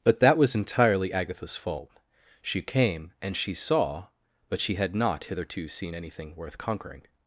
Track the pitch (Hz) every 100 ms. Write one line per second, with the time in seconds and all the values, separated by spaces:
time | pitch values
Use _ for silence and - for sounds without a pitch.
0 | 117 110 127 160 139 107 101 - 117 95
1 | 95 95 92 90 - - - 76 71 _
2 | _ _ _ _ - 98 - 131 120 80
3 | 82 _ 101 92 - 87 - 156 78 76
4 | 98 _ _ _ _ 95 - 95 95 101
5 | 117 78 - 87 85 - 78 - 87 85
6 | 82 - 78 82 82 - - 107 - 69
7 | _ _